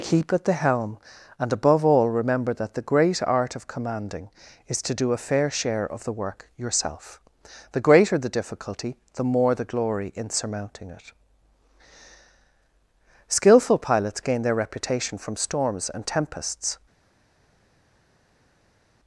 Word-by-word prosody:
Keep 165 +1 0
at 180 -1 0
the 190 - +3
helm, 125 -9 0 0.4
and, 125 0 -2
above 150 +4 +4
all, 140 -7 +6
remember 120 +1 -1
that 110 -1 -7
the 125 - -5
great 155 +8 +2
art 125 0 0
of - - -13
commanding 110 -5 -8 0.4
is - - -2
to 130 - -3
do 125 0 -1
a 120 - -1
fair 145 +3 0
share 110 -7 -2
of 115 - -11
the 120 - -5
work 100 -3 -9
yourself. 120 -3 -3 0.5
The - - -3
greater 175 +5 +7
the 125 -4 -5
difficulty 115 +2 -7 0.2
the 130 - -4
more 125 0 +3
the 120 -1 -7
glory 110 -4 -3
in 115 -1 -8
surmounting 105 -1 -5
it. 85 - -19 2.2
Skillful 225 +1 +7
pilots 105 -6 -1
gain 125 -3 -1
their 115 0 0
reputation 115 0 -3
from 110 +2 -9
storms 115 -5 -2
and 110 0 -11
tempests. 155 -2 -3
120 Hz, 140 wpm, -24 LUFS, 110-140 Hz, 2.2 s, greater